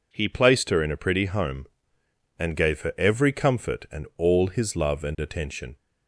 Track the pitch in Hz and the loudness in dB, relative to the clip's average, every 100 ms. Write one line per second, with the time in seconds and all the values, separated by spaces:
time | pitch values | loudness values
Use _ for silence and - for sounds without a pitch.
0 | _ - 104 - 127 131 - 87 76 76 | _ -4 -4 4 6 6 2 2 2 -2
1 | 95 92 95 101 78 67 69 _ _ _ | 0 0 0 -2 -2 -4 -12 _ _ _
2 | _ _ _ _ 85 80 80 78 82 - | _ _ _ _ -6 2 0 0 -6 0
3 | 95 113 143 135 143 123 - 64 - 78 | 0 4 0 2 0 0 -4 -8 -8 -12
4 | 73 - 85 90 92 123 107 85 76 73 | -12 0 4 4 2 -2 -4 -2 -2 -2
5 | 73 76 76 85 71 - 62 64 _ _ | -4 -6 -6 -6 -8 -8 -14 -16 _ _